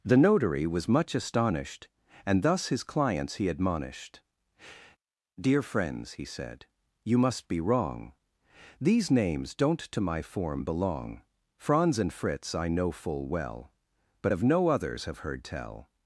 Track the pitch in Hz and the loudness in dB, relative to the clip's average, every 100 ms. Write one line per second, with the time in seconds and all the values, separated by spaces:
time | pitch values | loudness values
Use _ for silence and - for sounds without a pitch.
0 | - 127 180 214 107 71 82 85 80 113 | 6 8 8 6 2 0 0 -2 2 2
1 | - 131 - 120 117 76 67 - - _ | 2 -4 0 0 2 0 -4 -14 -20 _
2 | _ - - 98 151 180 - 131 - 156 | _ -10 0 2 4 0 -2 -4 -2 0
3 | 139 80 71 - 95 73 92 82 65 - | 0 0 -4 -2 -2 0 0 0 -6 -12
4 | - - _ _ _ _ - - - _ | -18 -20 _ _ _ _ -20 -20 -20 _
5 | _ _ _ - 131 143 - 110 85 60 | _ _ _ -2 2 2 2 -2 0 -4
6 | 57 - 69 - 62 60 - _ _ _ | -10 -10 -10 -10 -10 -12 -20 _ _ _
7 | 110 123 127 - _ 85 82 123 80 58 | 0 2 2 -2 _ -4 0 0 0 -6
8 | 57 _ _ _ _ - - _ 139 233 | -12 _ _ _ _ -20 -20 _ 2 2
9 | 175 127 95 71 67 - 139 165 - - | 4 4 4 0 -4 -2 0 0 -4 -4
10 | 92 82 - 104 85 69 67 82 95 73 | -2 -2 -6 -6 -4 -4 -4 -2 -2 -4
11 | 57 57 _ _ _ _ - 151 170 113 | -8 -12 _ _ _ _ 0 2 4 2
12 | 92 - 104 71 - 85 85 85 90 78 | 0 -2 -4 -4 -6 -4 0 0 0 -4
13 | 90 71 67 85 65 57 62 _ _ _ | -6 -6 -4 -4 -4 -10 -16 _ _ _
14 | _ _ 98 87 120 170 175 131 80 60 | _ _ 0 2 4 4 4 0 -2 -6
15 | - 76 78 67 - 69 57 55 - _ | -8 -8 -8 -8 -8 -10 -10 -14 -18 _